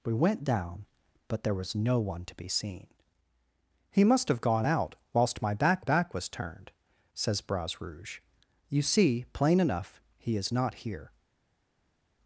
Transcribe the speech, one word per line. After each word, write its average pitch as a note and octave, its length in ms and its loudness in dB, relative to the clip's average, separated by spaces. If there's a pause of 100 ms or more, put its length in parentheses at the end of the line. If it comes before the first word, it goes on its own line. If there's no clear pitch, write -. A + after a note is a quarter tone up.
We A#2 100 -2
went D#3+ 300 2
down, G2 420 -2 (420)
but - 160 -4
there G#2+ 100 0
was F#2 220 -6
no A#2+ 240 2
one F2 260 -4
to - 100 -16
be F#2 120 -12
seen. F2+ 400 -6 (1040)
'He G3 120 4
must B3 260 4
have B2 120 0
gone A2+ 240 2
out C3+ 300 0 (180)
whilst A#2+ 280 4
my G#2 120 0
back D3 320 2
back E3 340 0
was F2+ 160 -6
turned,' E2+ 420 -10 (440)
says - 260 -2
Bras E2+ 400 -6
Rouge; E2+ 400 -12 (480)
'you C#3+ 140 0
see B2+ 500 2
plain E3 280 4
enough G2 400 -2 (160)
he A2+ 200 -2
is G2 160 -4
not B2 220 0
here.' F#2+ 380 -10 (1120)